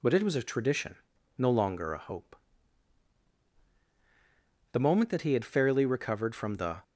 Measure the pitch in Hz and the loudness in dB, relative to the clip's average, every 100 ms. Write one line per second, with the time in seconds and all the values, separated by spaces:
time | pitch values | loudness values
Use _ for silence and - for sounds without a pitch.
0 | 123 185 208 147 - - 117 143 - - | 4 2 2 -2 -4 -2 -2 -2 -6 -14
1 | _ _ _ - 127 120 98 87 82 78 | _ _ _ -2 2 2 0 -2 -6 -8
2 | - 90 _ - _ _ _ _ _ _ | -8 -12 _ -20 _ _ _ _ _ _
3 | _ _ _ _ _ _ _ _ _ _ | _ _ _ _ _ _ _ _ _ _
4 | _ _ _ _ _ _ _ 120 139 190 | _ _ _ _ _ _ _ 0 4 4
5 | 226 170 156 127 - 139 135 135 135 127 | 2 0 0 0 2 2 4 4 2 0
6 | - 104 113 - 104 98 87 85 _ | -2 -2 -2 -4 -6 -2 -4 -4 _